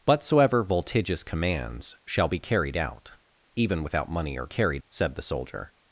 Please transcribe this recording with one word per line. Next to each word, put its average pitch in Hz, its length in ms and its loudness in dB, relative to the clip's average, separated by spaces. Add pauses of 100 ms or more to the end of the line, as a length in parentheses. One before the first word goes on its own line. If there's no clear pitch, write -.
"Whatsoever 135 600 4
Voltigius 92 580 0
commands 80 720 -4 (100)
shall - 220 2
be 135 120 -2
carried 78 360 0
out, 76 380 -4 (420)
even 95 260 2
without 76 300 -2
money 78 260 -2
or 62 100 -8
carried," 78 420 -2
said 76 260 -2
the - 80 -6
soldier. 64 500 -6 (200)